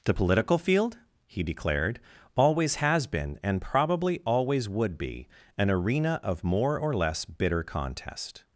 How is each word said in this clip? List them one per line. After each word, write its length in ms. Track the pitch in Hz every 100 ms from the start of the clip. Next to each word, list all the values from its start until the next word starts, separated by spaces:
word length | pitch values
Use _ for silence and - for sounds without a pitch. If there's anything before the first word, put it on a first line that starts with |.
"The 80 | -
political 480 | 95 90 92 - 170
field," 420 | - 190 226 - _ _
he 180 | _ -
declared, 560 | 80 76 82 73 85 120 - - -
"always 400 | - 143 156 156
has 320 | - 147 160 120
been 320 | 78 73 71
and 180 | 98 95
probably 600 | - 131 156 175 180 175
always 440 | 113 123 127 139 107
would 280 | 101 110 78
be 300 | 69 60 - - - -
an 140 | 104
arena 480 | 95 92 143 160 165
of 200 | 104 87
more 360 | 90 92 131 147
or 140 | 151
less 320 | 113 80 80
bitter 380 | - 82 90 85
contest. 800 | - 82 65 64 - - - - _